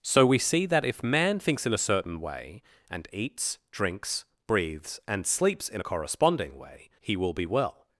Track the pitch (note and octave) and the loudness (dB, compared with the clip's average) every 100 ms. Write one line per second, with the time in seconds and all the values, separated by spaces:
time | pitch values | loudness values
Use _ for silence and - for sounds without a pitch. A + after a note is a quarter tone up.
0 | - C3+ B2+ C3 - E3 F#3 D#3+ B2 - | 4 6 8 6 2 0 2 2 0 -2
1 | A#2+ D3 F3+ G3+ F3 C#3+ A#2+ G#2+ - G2 | 0 2 2 0 0 0 0 0 2 0
2 | F2 E2 D#2+ C2+ B1+ G2 _ _ _ F2+ | 0 -6 -6 -8 -12 -16 _ _ _ -10
3 | - F#2+ B2 - - - _ - G2 F#2+ | -8 -6 -6 -4 -6 -6 _ -2 -2 -2
4 | - - - _ - G#2+ E2 D#2 - - | -6 -6 -8 _ 0 0 0 -6 -10 -12
5 | - G2+ F#2 - F#3+ G3 - G#2+ - E2+ | -6 -4 0 2 2 0 -8 -6 -4 -4
6 | D#2 - D#3 D3 D2+ C2+ - - - _ | -4 2 2 2 -4 -8 -18 -20 -20 _
7 | - G2 F#2 E2 E2+ A#2+ A#2 - _ | -4 0 0 0 0 0 0 -6 _